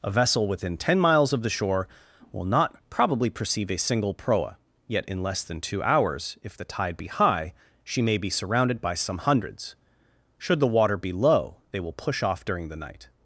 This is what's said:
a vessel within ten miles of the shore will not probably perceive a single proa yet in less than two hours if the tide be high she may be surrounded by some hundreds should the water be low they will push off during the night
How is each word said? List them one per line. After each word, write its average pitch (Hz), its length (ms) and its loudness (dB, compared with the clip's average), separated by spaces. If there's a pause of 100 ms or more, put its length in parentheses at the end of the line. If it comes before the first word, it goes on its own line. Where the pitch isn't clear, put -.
a 104 80 -2
vessel 113 360 2
within 92 300 -2
ten 180 220 2
miles 156 320 4
of 120 120 0
the 113 60 -2
shore 95 380 -2 (440)
will 92 140 -6
not 131 300 2 (140)
probably 127 400 2
perceive 104 400 -4
a 95 80 0
single 101 360 0
proa 92 440 0 (300)
yet 107 200 -2
in 95 140 -4
less 95 220 -2
than 82 180 -6
two - 220 -4
hours 107 580 0
if - 160 -14
the - 80 -10
tide 90 320 -4
be 90 100 -10
high 90 460 0 (300)
she - 180 -2
may 110 160 2
be 95 120 -2
surrounded 120 520 0
by 87 140 -2
some 92 240 -4
hundreds 107 560 -2 (600)
should 175 220 0
the 139 80 4
water 110 300 4
be 90 160 -4
low 107 440 2 (140)
they 101 80 -4
will 85 140 -6
push - 280 -4
off 95 220 -2
during 87 240 -4
the 78 80 -10
night - 360 -14 (140)